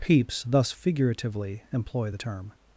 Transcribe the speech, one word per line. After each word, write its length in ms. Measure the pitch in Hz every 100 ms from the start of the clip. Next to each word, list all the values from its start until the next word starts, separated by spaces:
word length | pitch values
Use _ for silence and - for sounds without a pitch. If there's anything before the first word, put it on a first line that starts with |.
Pepys 420 | - 156 120 - 120
thus 240 | 139 123
figuratively 920 | - 180 151 127 113 120 104 101 107 -
employ 400 | 123 107 127 107
the 80 | 101
term. 380 | 120 98 98 _ _